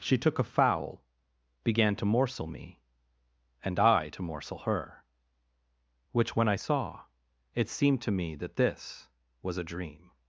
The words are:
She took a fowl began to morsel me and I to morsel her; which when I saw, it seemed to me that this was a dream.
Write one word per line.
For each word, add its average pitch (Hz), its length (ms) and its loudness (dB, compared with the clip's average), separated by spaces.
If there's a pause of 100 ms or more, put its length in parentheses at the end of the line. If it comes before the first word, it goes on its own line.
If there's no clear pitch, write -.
She 131 160 2
took 156 220 0
a 123 40 2
fowl - 640 0 (580)
began 107 340 4
to - 80 -4
morsel 113 420 0
me 76 340 -12 (800)
and 90 160 -2
I 101 300 4
to 76 140 -12
morsel 82 380 -8
her; - 440 -4 (1080)
which 117 260 0
when 117 100 4
I 104 80 2
saw, 98 500 -4 (500)
it 120 160 -2
seemed 139 320 2
to 117 100 -2
me 87 240 -2
that 82 220 -8
this - 520 -2 (320)
was 90 160 -4
a 87 60 -4
dream. 82 480 -10 (180)